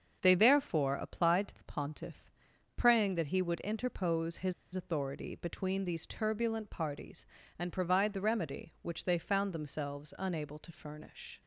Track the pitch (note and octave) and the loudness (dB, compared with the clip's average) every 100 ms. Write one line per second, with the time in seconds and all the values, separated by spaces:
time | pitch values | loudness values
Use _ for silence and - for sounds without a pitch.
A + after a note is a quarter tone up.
0 | _ _ F#3 F3+ A3+ C#4+ - D#3+ C#3 C3+ | _ _ 4 8 8 6 4 0 2 0
1 | - - E3+ F3+ G3+ - - - C#3+ D#3 | -4 2 4 4 0 -10 -8 -4 -4 -4
2 | E3 - - _ _ _ _ - A#3+ A#3 | -10 -10 -20 _ _ _ _ 2 4 6
3 | G3+ E3+ D3 F#3 E3+ E3+ - G#3+ B3+ - | 4 0 0 0 2 0 -2 -2 -4 0
4 | F3+ E3 E3 - F#3 F3 _ F#3 - D#3 | 0 2 0 -2 -4 -4 _ -8 -2 -2
5 | C3+ C#3 C#3+ - E3+ - F#3 G3 F#3 E3 | -2 -4 -8 -6 -6 -4 -2 0 -2 -4
6 | - - G#3+ G#3+ A#3 A3 G#3 - D#3 D3 | -6 -4 -2 0 -2 -2 -6 -4 -4 -4
7 | - - - - - - F3 F#3 E3+ F#3 | -10 -14 -18 -20 -20 -6 -4 -2 2 4
8 | G#3 G3 G#3 A3+ D#3+ C#3 - _ E3+ E3 | 2 0 0 0 -2 -6 -10 _ -6 -4
9 | - F3 - G3 G3+ E3 D3+ - C#3+ C#3+ | 0 0 2 0 0 -2 -4 -4 -4 -6
10 | D3+ - F#3+ E3 D3 D3+ - - D3+ D3+ | -10 -4 -2 -2 -4 -8 -12 -12 -12 -12
11 | - - - - | -14 -14 -14 -14